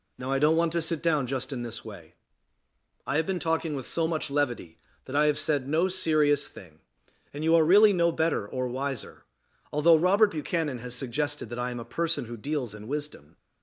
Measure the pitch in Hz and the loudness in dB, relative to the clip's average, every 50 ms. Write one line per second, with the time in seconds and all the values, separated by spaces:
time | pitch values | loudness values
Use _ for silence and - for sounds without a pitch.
0 | _ _ _ - 127 131 135 135 143 156 160 160 170 165 151 170 - - 170 147 | _ _ _ -8 -4 -2 2 2 4 4 4 4 2 2 2 2 2 2 0 0
1 | - 170 160 147 131 117 135 127 - - 135 120 120 117 107 - - 110 101 90 | 0 0 2 2 0 0 -2 -4 -2 -4 -6 -6 -4 -6 -6 -8 -8 -10 -10 -10
2 | 82 76 _ _ _ _ _ _ _ _ _ _ _ _ _ _ _ _ _ _ | -14 -18 _ _ _ _ _ _ _ _ _ _ _ _ _ _ _ _ _ _
3 | _ 127 139 151 160 175 190 170 - 165 165 151 - 160 147 135 123 - - 170 | _ -2 -2 -2 0 0 -4 -2 0 0 0 0 0 -4 -4 -4 -4 -4 -2 0
4 | 160 170 165 147 - - 139 143 143 131 120 104 92 80 80 _ _ _ _ _ | 0 0 0 -4 -4 0 2 2 2 0 -2 -8 -10 -14 -16 _ _ _ _ _
5 | _ - 127 143 151 151 143 147 - - 151 139 127 135 151 160 180 185 180 - | _ -4 -2 2 2 2 2 0 0 0 0 0 0 -2 0 0 0 0 -2 -2
6 | - 165 156 156 147 143 147 139 - - - 110 95 82 78 80 _ _ _ _ | 0 0 2 4 4 4 2 0 0 -8 -10 -12 -14 -14 -18 -20 _ _ _ _
7 | _ _ _ _ _ _ - 147 156 160 165 165 156 156 185 208 220 214 190 175 | _ _ _ _ _ _ -8 -4 2 4 4 4 4 6 6 6 6 6 4 2
8 | 170 170 151 143 160 165 151 117 101 - 135 127 127 123 120 127 139 139 139 - | 0 0 2 0 0 0 0 -2 -4 -4 -4 -4 -2 -2 -2 -2 -2 -2 -2 -4
9 | - 87 78 - _ _ _ _ _ _ _ _ _ _ - 151 143 170 165 156 | -6 -10 -14 -18 _ _ _ _ _ _ _ _ _ _ -4 2 6 6 6 6
10 | 165 180 196 208 220 190 165 156 135 - - 170 160 147 131 117 120 123 117 - | 6 2 4 4 4 4 2 -6 -4 -2 -2 0 0 0 -2 -4 -4 -4 -2 -2
11 | 139 120 117 147 151 143 - - 131 107 120 120 123 123 123 120 117 - - - | -4 -4 -2 -2 -2 -2 -2 -6 -6 -6 -4 -4 -4 -4 -4 -6 -8 -6 -2 -2
12 | 170 160 - 151 123 110 120 107 101 139 156 147 127 110 107 104 107 113 143 151 | 0 0 0 -2 -2 -6 -8 -8 -4 -4 -2 -2 -2 -4 -8 -10 -6 -4 -4 -4
13 | 143 - - 82 71 76 - _ _ _ _ _ | -4 -6 -8 -14 -18 -20 -20 _ _ _ _ _